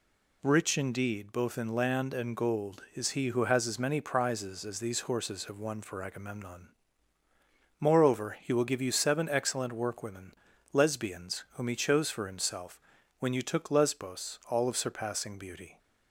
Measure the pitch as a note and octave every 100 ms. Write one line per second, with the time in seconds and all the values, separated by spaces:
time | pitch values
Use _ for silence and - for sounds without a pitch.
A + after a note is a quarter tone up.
0 | _ _ _ _ C3+ D3+ - - C3+ B2
1 | B2+ G#2 G#2 A#2+ A#2+ - A2+ A2+ B2 C3
2 | C3 C3+ A#2+ A2+ A#2+ A2 G2+ F#2+ - -
3 | A#2 C#3 C3 A#2+ A2+ B2+ A#2 A2 C3 D3+
4 | - C3 B2 A2 G2 F#2 G#2 G2 A#2 A#2+
5 | - A#2+ - F#2+ - G2+ A2 G#2+ G2+ F#2+
6 | F#2+ G2 G2+ G#2 F#2+ F2 F2+ _ _ _
7 | _ _ _ _ _ _ _ _ D3 D#3+
8 | D3+ G#2+ G#2 - - A#2+ B2 C3 C3 -
9 | D3 D3+ D#3+ C#3 - C3+ B2 A2+ A#2+ A#2
10 | A2+ F#2 F#2+ - _ _ _ C3+ D#3 C3+
11 | A2+ E2+ F2+ - - - A#2+ A#2 - D3
12 | D#3 - G2 F#2+ - G2 F2+ - _ _
13 | _ _ C3 B2+ - D#3+ - C#3+ D3 -
14 | F#2+ F#2 - - - A#2 B2 A2+ A#2+ -
15 | G#2+ G2 A2 G2 F#2+ E2+ F2 - _ _
16 | _